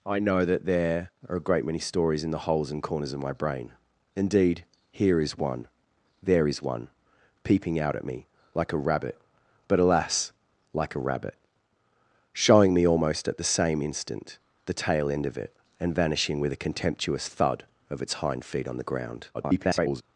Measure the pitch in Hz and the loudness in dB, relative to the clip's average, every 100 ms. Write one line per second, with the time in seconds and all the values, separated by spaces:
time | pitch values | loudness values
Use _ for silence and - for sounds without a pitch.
0 | 98 101 104 92 87 90 90 90 85 85 | -2 0 2 2 2 0 0 0 0 -2
1 | 90 _ - 87 82 85 67 82 - 92 | -6 _ -6 -6 0 0 0 -4 -2 0
2 | 82 78 80 78 - 78 71 76 - 80 | 0 0 -2 -4 0 -2 -2 -6 -4 -6
3 | 71 69 69 69 78 67 62 _ _ _ | -4 -6 -8 -4 -4 -4 -10 _ _ _
4 | _ - 98 104 90 85 - _ _ - | _ -4 2 4 4 2 -8 _ _ 0
5 | 98 85 76 - 73 62 58 _ _ _ | 2 4 0 -2 -4 -4 -12 _ _ _
6 | _ _ - 87 73 71 69 60 60 _ | _ _ 2 4 2 -2 -6 -6 -10 _
7 | _ _ _ _ - 98 90 82 73 - | _ _ _ _ 2 2 2 -2 0 -2
8 | - 62 - _ _ - 82 80 71 78 | -6 -10 -14 _ _ -4 -2 -2 0 0
9 | 64 - _ _ _ _ _ 90 90 85 | -2 -10 _ _ _ _ _ 4 6 4
10 | - - - _ _ _ _ 80 76 71 | 2 -4 -4 _ _ _ _ -6 -4 -4
11 | 65 64 50 _ _ _ _ _ _ _ | -4 -4 -6 _ _ _ _ _ _ _
12 | _ _ _ - - 107 98 90 87 82 | _ _ _ -2 8 10 10 6 4 4
13 | 78 78 - - 85 - 82 78 73 - | 2 -2 -6 -4 -2 0 0 0 -4 -6
14 | - 52 - - _ _ - 87 - 78 | -8 -10 -12 -20 _ _ -8 -6 0 0
15 | 71 73 69 62 50 _ _ _ 87 82 | 0 -2 -4 -6 -12 _ _ _ -2 0
16 | 80 76 - 73 71 69 - - 85 - | 0 0 -2 -2 -2 -2 -6 -2 -4 -4
17 | - 69 - - 71 64 - _ _ 69 | -4 -4 -6 -2 -2 -2 -10 _ _ -10
18 | 65 - 73 64 - 71 64 62 62 65 | -8 -4 -4 -4 -6 -6 -6 -8 -6 -6
19 | 58 58 - - 71 92 92 90 76 67 | -6 -12 -12 -8 -2 0 2 2 0 -2
20 | _ | _